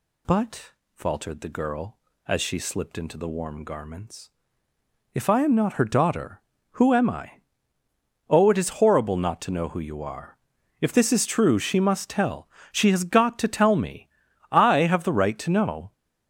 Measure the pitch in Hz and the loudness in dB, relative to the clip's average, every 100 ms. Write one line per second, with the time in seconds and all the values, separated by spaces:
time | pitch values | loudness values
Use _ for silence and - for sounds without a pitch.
0 | _ _ - 190 233 - - _ _ _ | _ _ -2 -2 -2 -10 -20 _ _ _
1 | 87 73 - 76 82 82 76 73 98 _ | -4 -4 -8 -10 -10 -6 -6 -6 -10 _
2 | _ _ - 92 - 87 - 95 80 - | _ _ -6 -4 -2 -6 -6 -8 -8 -10
3 | 82 78 82 80 80 76 78 76 78 85 | -12 -10 -8 -8 -8 -10 -12 -12 -12 -16
4 | 107 - - _ _ _ _ _ _ _ | -16 -20 -20 _ _ _ _ _ _ _
5 | _ 135 - 226 302 220 208 - 110 120 | _ -4 2 2 4 2 0 0 0 2
6 | 156 - 67 - _ _ _ - 254 247 | 0 -2 -12 -16 _ _ _ 0 4 4
7 | 233 82 - - _ _ _ _ _ _ | 2 -4 -12 -20 _ _ _ _ _ _
8 | _ _ _ 156 202 190 180 - 220 175 | _ _ _ 4 6 2 -2 2 4 4
9 | 104 92 90 80 - 90 82 90 76 76 | 2 0 -2 -4 -6 -4 -4 -6 -8 -10
10 | 73 67 69 _ _ _ _ _ - - | -10 -12 -16 _ _ _ _ _ 0 2
11 | 233 233 - - 208 104 - 190 196 190 | 2 0 0 2 2 2 0 0 0 -2
12 | - - 165 73 - - - - 208 190 | -4 -2 -2 -4 -16 -20 -10 2 2 2
13 | 175 226 233 240 220 - 214 196 78 69 | 2 2 2 -2 -4 2 2 4 -2 -8
14 | _ _ _ _ _ 151 226 151 165 180 | _ _ _ _ _ 4 4 4 2 0
15 | 175 120 98 107 - 170 202 78 90 _ | 0 2 2 0 -2 0 0 -4 -14 _
16 | _ _ | _ _